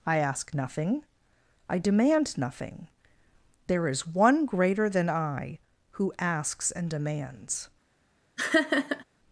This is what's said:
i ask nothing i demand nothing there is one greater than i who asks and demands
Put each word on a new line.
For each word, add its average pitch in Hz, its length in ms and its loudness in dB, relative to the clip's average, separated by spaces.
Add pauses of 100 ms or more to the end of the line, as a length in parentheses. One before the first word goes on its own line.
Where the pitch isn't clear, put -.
i 160 120 2
ask 143 380 -2
nothing 156 480 -2 (640)
i - 80 0
demand 233 580 4
nothing - 520 -6 (800)
there 175 200 2
is 131 200 -2
one 226 380 4
greater 196 440 2
than 180 200 2
i 156 500 -4 (320)
who 196 260 -2
asks 170 540 -2
and 175 180 -4
demands 147 840 -6 (1600)